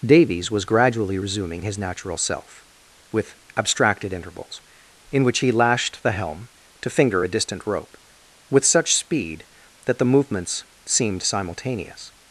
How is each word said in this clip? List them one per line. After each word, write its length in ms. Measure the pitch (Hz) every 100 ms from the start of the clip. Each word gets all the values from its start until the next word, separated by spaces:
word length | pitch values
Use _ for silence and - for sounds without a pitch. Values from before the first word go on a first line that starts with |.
Davies 460 | 117 156 135 87 87
was 160 | 107
gradually 540 | 95 110 127 117 98 95
resuming 460 | 98 101 90 85
his 140 | 101 98
natural 400 | 95 87 98 82
self, 480 | - 78 - - - _ _ _ -
with 240 | 113 - - _ -
abstracted 560 | 104 - 113 101 98
intervals, 480 | 92 85 - - - _ - - _ -
in 140 | 135
which 160 | 127 -
he 100 | 127
lashed 540 | 113 120 120 - -
the 80 | 123
helm 380 | 98 85 82 120 _ _ -
to 80 | 120
finger 340 | - 135 95
a 60 | 90
distant 380 | 107 - 92 107
rope, 300 | 92 - - _ _ _ _ _
with 140 | 135
such 300 | - 170 156
speed 520 | - - 156 85 80 - - - _ -
that 100 | 123
the 80 |
movements 600 | 123 139 135 98 87 - - _
seemed 380 | - - 113 92
simultaneous. 880 | - 104 92 82 - 117 82 - - _ -